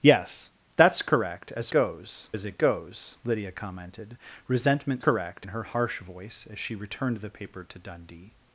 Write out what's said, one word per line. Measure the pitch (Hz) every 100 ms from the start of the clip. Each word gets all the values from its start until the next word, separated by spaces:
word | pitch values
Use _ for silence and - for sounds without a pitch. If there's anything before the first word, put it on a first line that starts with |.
"Yes, | 143 117 - - - _ _ -
that's | 175 -
correct, | - 135 92 87 -
as | 117 113
goes | 151 110 82 101 - -
as | 104
it | 101 90
goes," | 147 95 82 104 - -
Lydia | 120 110 98
commented, | - 104 90 87 - 107 120 - - -
resentment | 127 143 139 - 127
correct | - 113 87 -
in | 101
her | 110
harsh | 107 120 120 -
voice | 90 90 101 - -
as | 104
she | -
returned | 107 104 - 131 110
the | 101
paper | - 98 92
to | 87 90
Dundee. | 98 85 85 85 98 _ _